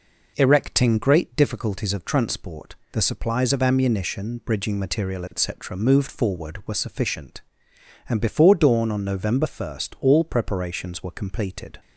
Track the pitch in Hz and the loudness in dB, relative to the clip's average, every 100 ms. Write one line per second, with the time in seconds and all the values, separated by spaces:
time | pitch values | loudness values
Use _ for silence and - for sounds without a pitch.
0 | _ _ _ - 131 143 - - 123 110 | _ _ _ 2 4 4 2 0 2 4
1 | - 151 - - 139 110 113 98 101 98 | 4 2 2 0 0 2 -4 -4 -4 -4
2 | - 143 110 - 95 78 - - _ 110 | -2 -2 -2 -4 -8 -12 -14 -20 _ -4
3 | - - 113 120 127 131 127 131 131 107 | -4 -2 -4 0 0 0 2 2 2 0
4 | 90 - 104 120 - 107 107 101 95 - | -2 -6 -8 -8 -2 -2 -2 -2 -2 -2
5 | 95 92 90 - - - - 95 117 139 | -4 -4 -6 -4 -4 -6 -8 -2 4 4
6 | 135 - 113 90 78 80 - 107 - - | 2 -2 -2 -2 -8 -10 -8 -6 -6 -4
7 | 120 - 67 - _ _ _ _ - - | -4 -4 -12 -18 _ _ _ _ -20 -20
8 | - 113 101 - 170 196 143 117 113 104 | -4 -2 0 6 6 8 4 4 0 -2
9 | 98 98 107 127 147 - 82 73 - - | -2 -2 0 0 -2 -4 -10 -8 -12 -2
10 | 135 151 160 123 - 95 90 - 90 85 | 2 4 2 -2 0 -2 -4 -6 -8 -8
11 | 92 - 98 - 98 - - - _ | -10 -8 -6 -4 -6 -6 -14 -16 _